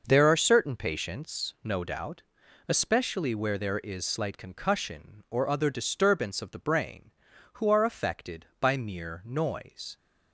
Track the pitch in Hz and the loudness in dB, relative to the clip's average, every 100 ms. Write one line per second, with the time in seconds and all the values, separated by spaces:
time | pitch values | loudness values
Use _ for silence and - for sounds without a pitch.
0 | - 139 151 160 - 233 - 120 101 82 | 6 6 8 6 6 4 4 -4 -4 -4
1 | - 98 160 - - - 110 95 85 - | -6 -8 -10 -10 -10 -10 -4 -4 -2 -6
2 | 90 - _ _ _ - - 165 - 233 | -8 -10 _ _ _ -20 -2 -2 2 0
3 | 247 196 147 110 107 101 101 101 104 92 | 0 -2 -2 0 0 0 -2 -2 -4 -6
4 | - - 104 - 95 87 - 202 - 78 | -6 -4 -4 -6 -14 -4 -2 0 -2 -10
5 | 95 104 _ 120 135 143 147 127 - - | -14 -20 _ -2 0 0 0 0 -6 2
6 | 196 190 107 - 101 - - 156 82 - | 4 4 0 -4 -10 -6 0 0 -2 -10
7 | - _ _ - - - 214 214 226 - | -20 _ _ -20 -20 -2 2 4 2 0
8 | 92 - - 82 - _ 131 135 110 90 | -4 -4 -10 -12 -14 _ 0 2 -4 -6
9 | 82 85 104 135 156 101 - - - - | -8 -10 -6 -4 -2 -4 -12 -16 -16 -16
10 | _ _ _ | _ _ _